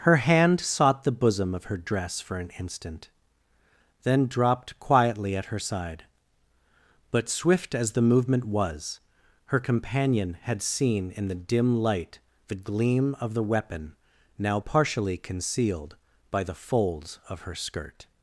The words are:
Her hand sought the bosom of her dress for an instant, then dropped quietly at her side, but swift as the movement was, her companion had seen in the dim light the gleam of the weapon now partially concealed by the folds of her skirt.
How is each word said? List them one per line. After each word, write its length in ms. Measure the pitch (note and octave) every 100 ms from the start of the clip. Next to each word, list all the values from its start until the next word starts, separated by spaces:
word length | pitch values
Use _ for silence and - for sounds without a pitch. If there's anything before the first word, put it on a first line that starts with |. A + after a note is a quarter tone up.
Her 140 | E3+
hand 440 | D#3+ A#2+ E3 E3+ F3+
sought 440 | - - C#3+ C3+
the 80 | C#3+
bosom 420 | A2+ A#2+ G2 F#2
of 120 | F2+
her 120 | - G2
dress 420 | E2+ G2+ E2+ -
for 200 | - F#2
an 100 | F2+ -
instant, 520 | F#2 - E2+ D#2 - _ _ _ _ _ _ _ _ _
then 240 | B2 C3+
dropped 540 | B2+ B2 B2 B2+ - -
quietly 560 | - C3+ A#2+ G#2 G2
at 180 | G2 -
her 60 | G#2
side, 460 | - G2 F2 D#2+ - _ _ _ _ _ _ _ _ _ _
but 180 | A#2 A2+
swift 460 | - D#3+ F3+ -
as 160 | A#2+ A#2
the 100 | B2
movement 440 | A#2 B2 B2+ B2+
was, 540 | A2 G#2 F#2 D2+ - - _ _ _ _
her 140 | _ C3
companion 760 | B2+ A#2+ - C3+ C3+ A#2 F2+ F2
had 220 | - G#2+
seen 480 | - - C3+ G#2+ F#2
in 160 | G2 G2
the 80 |
dim 420 | F2+ F2+ A#2+ B2 A#2
light 400 | A2+ G2 - - _ _ -
the 80 |
gleam 600 | G2 G2 G#2 A#2+ B2+ C#3 C#3
of 160 | A#2+
the 80 | A2+
weapon 500 | G#2+ A2 - E2 D#2 - _ _ _ -
now 200 | G2+ G#2
partially 600 | - D#3 C#3+ - G2+ F2+
concealed 800 | - F#2 - - A2+ E2+ D2 - _ _ _
by 140 | G2
the 100 | F#2
folds 640 | - - G#2 F#2+ D#2 - - -
of 120 | F2
her 140 | -
skirt. 520 | E2+ - F2 C#2+ _ - _